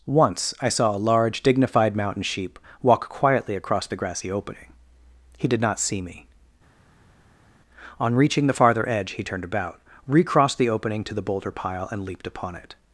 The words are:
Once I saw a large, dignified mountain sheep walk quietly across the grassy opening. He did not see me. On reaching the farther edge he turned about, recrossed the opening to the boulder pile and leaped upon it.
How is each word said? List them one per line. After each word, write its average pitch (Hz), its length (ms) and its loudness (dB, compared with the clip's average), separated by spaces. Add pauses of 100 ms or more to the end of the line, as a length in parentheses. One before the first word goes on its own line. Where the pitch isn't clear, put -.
Once 139 540 2
I 127 100 0
saw 110 260 2
a - 20 -4
large, 113 460 2
dignified 123 520 2
mountain 101 280 -4
sheep - 340 -6 (240)
walk 120 260 4
quietly 123 480 0
across 95 320 -4
the - 80 -6
grassy 92 360 -6
opening. - 420 -8 (640)
He - 100 -2
did 120 140 2
not 110 180 -2
see 98 220 -4
me. 90 260 -14 (1700)
On 120 160 0
reaching 143 320 4
the 131 60 2
farther 117 380 4
edge 104 240 -2
he - 120 -8
turned 92 200 -8
about, 90 360 -6 (260)
recrossed 143 520 4
the 120 120 2
opening 107 340 -2
to - 100 -8
the 104 80 -4
boulder 98 280 -4
pile 92 400 -6
and 101 140 -6
leaped 92 220 -10
upon 87 280 -10
it. - 200 -18 (200)